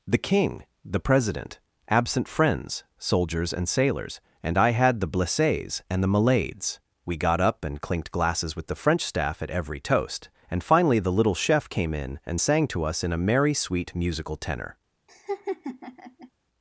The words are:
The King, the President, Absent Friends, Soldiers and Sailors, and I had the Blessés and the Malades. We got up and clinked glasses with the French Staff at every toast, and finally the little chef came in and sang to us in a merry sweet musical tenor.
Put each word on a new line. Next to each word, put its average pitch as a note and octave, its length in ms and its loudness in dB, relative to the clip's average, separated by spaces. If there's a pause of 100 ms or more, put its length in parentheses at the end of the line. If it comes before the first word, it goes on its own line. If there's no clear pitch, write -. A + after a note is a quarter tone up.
The A#2+ 100 2
King, E3+ 460 2 (200)
the F#2+ 160 -2
President, G#2+ 600 0 (280)
Absent A#2+ 400 2
Friends, F2+ 560 0 (140)
Soldiers E2+ 560 0
and F2+ 160 -2
Sailors, G#2+ 500 -2 (220)
and E2 160 0
I A2 140 4
had B2 280 2
the F#2+ 80 0
Blessés F2+ 720 0 (100)
and F#2 120 2
the F#2+ 40 2
Malades. G#2 720 0 (260)
We F2 120 -4
got E2+ 240 2
up G2 240 0
and D2 160 -6
clinked E2 300 -4
glasses E2+ 440 -2
with D#2+ 120 -10
the - 100 -4
French E3 260 2
Staff D#2 400 -4
at D2 80 -6
every D#2 300 -4
toast, - 480 -4 (200)
and F2+ 140 -2
finally D#3 380 4
the F#2 100 0
little G2+ 240 4
chef - 340 0
came D#2+ 240 -2
in C#2 320 -6
and E2+ 160 -2
sang D3+ 300 2
to D#2+ 160 -2
us D#2+ 180 -2
in F2 100 -2
a E2 60 0
merry C3 360 2
sweet - 400 -4
musical D#2+ 420 -2
tenor. A1+ 400 -8 (1800)